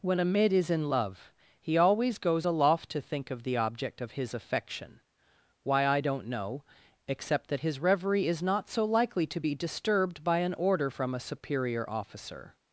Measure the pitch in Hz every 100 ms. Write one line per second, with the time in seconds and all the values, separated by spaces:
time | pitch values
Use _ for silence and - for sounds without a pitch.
0 | 180 180 180 196 214 185 170 165 151 135
1 | 104 92 - _ _ _ - 160 180 208
2 | 247 214 175 165 175 165 147 165 - 151
3 | - 147 131 123 123 120 113 113 127 -
4 | 120 - 123 117 - 127 - - 78 60
5 | _ _ _ _ _ _ 135 135 139 143
6 | 139 135 101 120 101 139 _ - _ _
7 | - - - 147 - 143 160 139 175 190
8 | 190 202 160 160 185 196 - - 214 226
9 | 240 - 160 170 151 143 165 - - 208
10 | 185 170 165 170 175 - 185 180 139 -
11 | 127 127 - 135 - 139 127 117 113 110
12 | 101 - - 71 50 _ _